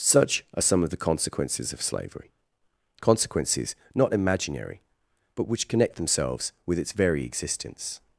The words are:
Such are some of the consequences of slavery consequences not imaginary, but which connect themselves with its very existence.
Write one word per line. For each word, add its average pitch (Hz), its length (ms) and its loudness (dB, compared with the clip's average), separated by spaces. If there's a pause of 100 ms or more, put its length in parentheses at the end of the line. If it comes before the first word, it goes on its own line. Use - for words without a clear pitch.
Such - 420 4 (100)
are 95 80 0
some 92 200 4
of 80 100 0
the - 120 -8
consequences - 680 -2
of - 80 -10
slavery - 500 -8 (680)
consequences - 760 2 (180)
not 127 200 2
imaginary, 80 640 -2 (560)
but 117 100 -2
which 113 220 -4
connect 117 300 2
themselves 67 560 -2 (120)
with 87 140 0
its - 140 -6
very 82 320 2
existence. - 760 -8 (180)